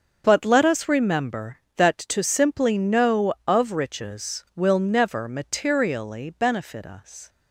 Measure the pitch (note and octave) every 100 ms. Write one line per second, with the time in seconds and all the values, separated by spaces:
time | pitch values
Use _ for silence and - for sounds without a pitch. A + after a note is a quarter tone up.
0 | _ _ - G#3 G#3+ B3 D#4 D#4+ - C#4+
1 | A3 D#3+ C3+ A2 A2 - _ - F3 -
2 | - - F3+ - C#4+ - B3+ G#3 G3 A3+
3 | A#3+ A3 G3+ - - G#3 B3 E3+ C#3 -
4 | G#2 G#2 - - _ - F#3 F#3+ F#3+ A3+
5 | A#3 A2+ A#2 C3 - - D4 C#4+ A3 B2
6 | G#2+ A2 D3 - A#3+ A3+ - A2+ - F#2+
7 | - - - _ _